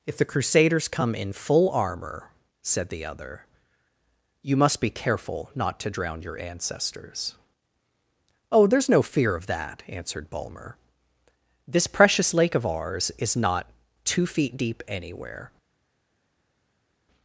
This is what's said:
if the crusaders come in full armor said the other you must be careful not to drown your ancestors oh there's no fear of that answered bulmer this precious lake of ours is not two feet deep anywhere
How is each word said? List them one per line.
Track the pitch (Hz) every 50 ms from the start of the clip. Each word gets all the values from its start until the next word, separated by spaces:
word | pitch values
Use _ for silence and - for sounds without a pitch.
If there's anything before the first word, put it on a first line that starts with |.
| _
if | - 143
the | - 139
crusaders | - - 147 123 - - 165 160 160 165 160 -
come | - - - 131 117 110
in | 104 104 98 101
full | - - - 143 160 185 185
armor | - 127 101 92 87 85 85 - - - - - _ _ _ _ _ _
said | _ - - 104 90 -
the | 95 80 78
other | 78 76 - 67 65 71 - - _ _ _ _ _ _ _ _ _ _ _ _ _ _ _ _ _ _ _
you | - 139 135
must | 135 143 139 - -
be | - 107
careful | - - - 127 113 - - - 87 78 - - -
not | 135 107 92 - _
to | - 107
drown | 101 - 90 82 80 80
your | 85 85 85 -
ancestors | 87 87 85 90 - - - - - - - - - - - - - - - _ _ _ _ _ _ _ _ _ _ _ _ _ _ _ _ _ _ _ _ _ _ _
oh | - 220 208
there's | 196 240 277 262 -
no | 226 147
fear | - - - 151 123 110 90
of | 82 92
that | 101 92 82 78 71 - - -
answered | - - 90 87 - - 76 78 -
bulmer | - 78 - - - - - - - _ _ _ _ _ _ _ _ _ _ _ _ _ _ _ _ _ _
this | - 127 175 -
precious | - - - 202 202 - - 190 - -
lake | 165 170 170 -
of | 139 113
ours | 95 80 80 80 85 92 92 - - -
is | - 131 110 -
not | 120 113 92 90 87 - - - _ _ _ _ _ _
two | - - 185 175
feet | 175 - 165 147 120 127
deep | 135 123 113 113 _ -
anywhere | - 104 92 85 82 90 - 65 58 - - - - _ _ _ _ _ _ _ _ _ _ _ _ _ _ _ _ _ _ _ _ _ _ _ _ _ _ _ _ _ _ _ _ _ _